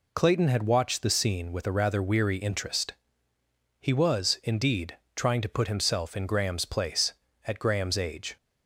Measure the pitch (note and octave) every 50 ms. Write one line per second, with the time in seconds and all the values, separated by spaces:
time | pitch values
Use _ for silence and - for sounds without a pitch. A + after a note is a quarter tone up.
0 | _ _ _ - - E3 F#3 E3+ F3 C#3+ B2 A#2 G#2+ G#2+ A#2 B2 B2+ - - -
1 | - A2+ - - - A2+ G2 F2 E2+ E2+ F2 F2+ - G#2 F#2 G2+ G#2 G#2 G2+ G2+
2 | F#2+ F#2+ G#2+ A2 G#2+ G2+ F#2+ F#2 G2+ G#2 F#2+ - - - - - - - - _
3 | _ _ _ _ _ _ _ _ _ _ _ _ _ _ _ _ - C#3 C3 C3
4 | E3 E3+ C3+ G2+ F2+ - - - - A#2 A2 G#2+ B2+ C#3 A#2+ F#2 E2 - - _
5 | _ _ _ - - B2 A#2+ A#2+ G#2+ F#2+ - - A#2 G#2 G#2+ G2+ - - A2+ F#2
6 | E2+ - - G2+ F#2+ F2+ G#2 G2+ G2 F#2 F2+ E2+ - - - A2 F#2 D#2+ - -
7 | - - - _ _ _ _ _ _ - G#2+ - - A2+ G#2 G2+ F#2 F#2 F2+ G#2
8 | F2+ E2 D2+ D#2 - - - _ _ _ _ _ _